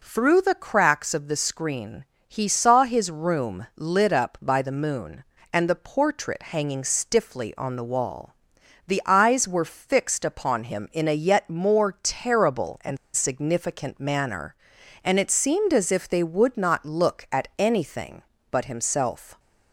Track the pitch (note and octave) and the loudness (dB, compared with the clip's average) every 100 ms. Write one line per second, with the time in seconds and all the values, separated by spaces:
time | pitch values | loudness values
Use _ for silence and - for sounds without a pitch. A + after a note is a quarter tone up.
0 | - - B3+ F4+ F#4+ F4+ - A3 E3+ D3 | -6 0 4 4 4 -4 0 4 4 4
1 | - D#3 C#3+ D3 - - D#3+ C3 G#2 - | -2 -6 -4 -4 -4 -4 -6 -6 -8 -14
2 | - _ _ - G#3 - A#3+ A#3+ C4 A#3+ | -18 _ _ -6 -2 2 6 6 6 0
3 | F3+ D3+ E3+ E3 A#2 F#2 - - D#3 F#3 | -2 -4 -2 0 -2 -6 -12 -10 -2 2
4 | G#3 D3 A#2+ - - C3+ C3 C#3 D3+ C3+ | 4 2 0 -4 0 0 0 -4 -4 -4
5 | D#2+ - - _ - E3+ E3+ E3+ - - | -8 -16 -20 _ -4 -2 0 -2 -2 0
6 | D4+ D4 - - - D#3+ D3 C3+ C3 - | 0 -2 -8 -8 -6 -4 -4 -4 -4 -4
7 | - A3+ - B2+ A2 - C3 B2 A#2+ B2+ | 0 0 0 -10 -10 -6 -6 -6 -4 -4
8 | A2+ C2+ - _ _ _ _ _ - F#3+ | -4 -8 -16 _ _ _ _ _ -4 -4
9 | - F#3+ A3+ B3+ F#3+ F3+ D#3+ - - C4 | 4 4 6 4 0 -2 -4 -8 0 0
10 | - - D#3+ - C#3 A#2 A#2 G#2+ G#2 D#3+ | 0 -4 -4 -4 -2 -2 -4 -8 -6 -2
11 | D#3 D3+ E3 G3+ - E3 F#3+ G#3+ G#3 - | -2 0 2 2 2 -2 2 2 2 -2
12 | - - A#3+ A#3 E3+ B2 E2 B1 - C#3 | -8 -6 0 4 4 2 -6 -6 -10 -10
13 | _ - - B2+ D3 E3+ F3+ - C#3 - | _ -4 -4 -4 0 0 -2 -8 -10 -6
14 | C#3 C#3+ C3+ F#2 D2 _ _ _ - - | -4 -2 -2 -6 -10 _ _ _ -20 -8
15 | - F#3+ F#3+ - C4+ F4 G#4+ C4+ F#3 F#3 | 0 0 0 0 0 0 2 2 2 -2
16 | - F3+ E3 F3 B3+ A3+ F3+ D#3 D3 D#3 | 0 -2 0 2 0 2 0 -2 -2 0
17 | E3+ - - C3+ - - G#3 A3+ D3 - | 0 0 -4 -4 -4 -2 0 0 -2 -10
18 | D#2 E2+ _ _ _ C3 A#2+ A#2 - D3 | -12 -16 _ _ _ -4 -4 -6 -4 -2
19 | B2 E2 - - _ _ _ | -2 -4 -18 -20 _ _ _